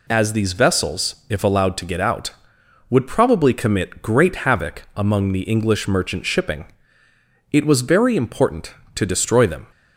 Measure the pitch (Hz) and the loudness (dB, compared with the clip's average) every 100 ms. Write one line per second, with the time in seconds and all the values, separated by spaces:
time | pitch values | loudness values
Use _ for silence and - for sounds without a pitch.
0 | _ 113 107 110 98 87 143 - 76 82 | _ 0 0 0 -4 2 2 2 -4 -6
1 | - - _ 101 104 98 95 92 87 85 | -8 -8 _ -2 0 2 0 -2 -8 -4
2 | 104 - - _ _ _ _ _ _ 131 | -2 -4 -8 _ _ _ _ _ _ 0
3 | - - 247 220 139 117 117 98 85 - | 0 0 2 4 2 2 0 0 -2 -8
4 | - 113 185 - 139 113 76 - - - | -2 2 2 0 -2 0 -2 -10 -14 -4
5 | 101 104 98 95 98 110 110 104 - 95 | 0 2 0 -2 -2 0 2 0 0 -2
6 | 90 92 - - 180 73 - _ _ _ | -2 -6 -2 -2 -2 -8 -12 _ _ _
7 | _ _ _ _ _ 147 147 135 123 175 | _ _ _ _ _ 0 2 0 2 2
8 | 247 208 113 - 135 82 - - _ - | 2 0 -4 0 0 0 -14 -20 _ -6
9 | 98 90 - 120 107 67 - _ _ | -4 -2 2 2 2 -2 -14 _ _